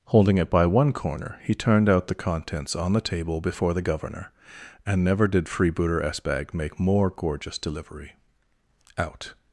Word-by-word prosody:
Holding 105 -3 +6
it 85 -3 +1
by 85 -1 +5
one 125 +11 +4
corner, - - -7
he 110 - 0
turned 105 -1 +4
out 90 -2 +4
the - - -3
contents 80 -3 -5
on 90 +3 -1
the 110 - +3
table 85 -6 -4
before 90 +1 -1
the 90 - -2
governor, 80 -3 -5 0.5
and 95 -2 +1
never 95 +4 +4
did 95 -4 +1
freebooter 85 0 0
s - - -3
bag - - -4
make 75 -4 -6
more 95 +1 +3
gorgeous 80 -5 -6
delivery. - - -10 0.8
Out - - -6
90 Hz, 170 wpm, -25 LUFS, 85-100 Hz, 0.8 s, Holding